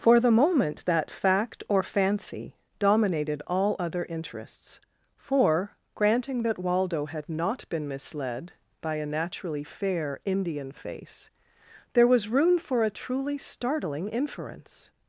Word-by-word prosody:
For 235 Hz, +1 st, +8 dB
the 245 Hz, 0 st, +4 dB
moment 250 Hz, -, +4 dB
that 165 Hz, -3 st, +1 dB
fact 195 Hz, +4 st, +1 dB
or 195 Hz, -2 st, +4 dB
fancy 200 Hz, +1 st, -1 dB, 0.2 s
dominated 180 Hz, -8 st, +2 dB
all 190 Hz, +4 st, +1 dB
other 175 Hz, 0 st, -2 dB
interests, 165 Hz, -1 st, -9 dB, 0.4 s
for, 205 Hz, -, +2 dB, 0.2 s
granting 240 Hz, +4 st, +2 dB
that 225 Hz, -3 st, 0 dB
Waldo 180 Hz, -3 st, 0 dB
had 150 Hz, 0 st, -7 dB
not 170 Hz, +9 st, -3 dB
been 160 Hz, -3 st, -3 dB
misled 135 Hz, +1 st, -6 dB, 0.3 s
by 155 Hz, -1 st, -3 dB
a 150 Hz, 0 st, -3 dB
naturally 155 Hz, 0 st, -3 dB
fair 160 Hz, -4 st, -3 dB
Indian 170 Hz, -9 st, -2 dB
face, -, -, -12 dB, 0.6 s
there 240 Hz, -1 st, +7 dB
was 235 Hz, -4 st, +4 dB
room 330 Hz, +8 st, +5 dB
for 255 Hz, -8 st, -1 dB
a 220 Hz, -, +3 dB
truly 270 Hz, +6 st, -3 dB
startling 240 Hz, -, -3 dB
inference. 245 Hz, +7 st, -6 dB
190 Hz, 130 wpm, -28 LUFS, 155-235 Hz, 0.6 s, For